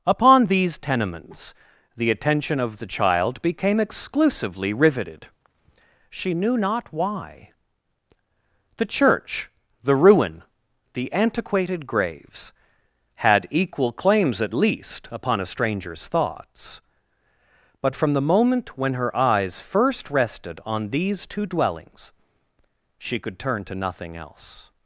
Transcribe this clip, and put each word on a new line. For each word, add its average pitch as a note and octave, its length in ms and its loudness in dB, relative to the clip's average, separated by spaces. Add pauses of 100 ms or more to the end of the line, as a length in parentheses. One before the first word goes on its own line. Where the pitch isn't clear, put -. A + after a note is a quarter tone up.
Upon B3 420 6
these F#3 320 0
tenements, F#2+ 720 -4 (420)
the A#2 140 0
attention D3 500 0
of A2+ 200 -4
the A2 80 -10
child F#2+ 560 0
became F#3+ 360 0
exclusively A2 960 -2
riveted. A2+ 540 0 (840)
She - 240 -4
knew G#3 240 0
not G#3+ 340 -2
why. D#3 600 -8 (1300)
The G#3+ 100 0
church, - 640 2 (320)
the C#3 120 4
ruin, C3+ 460 6 (520)
the B2+ 200 -6
antiquated F#3 720 -2
graves, F2+ 680 -4 (640)
had G#2 360 4
equal C#3+ 400 0
claims F#3 500 2
at G#2 140 -2
least - 560 -2
upon A#2 280 -2
a F#2+ 60 -4
stranger's F#2 640 -6
thoughts, - 720 -6 (1000)
but - 160 -2
from D3 180 2
the C#3 140 0
moment A#3 520 0
when C3 160 -2
her B2 200 -4
eyes G#2 460 2
first A#3+ 480 -2
rested A2+ 560 -2
on G#2+ 240 -4
these F3 380 -4
two G#3 180 -6
dwellings, A#2 680 -4 (840)
she - 220 -4
could G2 180 -8
turn A#2 280 -4
to G2 100 -10
nothing F2+ 420 -6
else. - 540 -16 (140)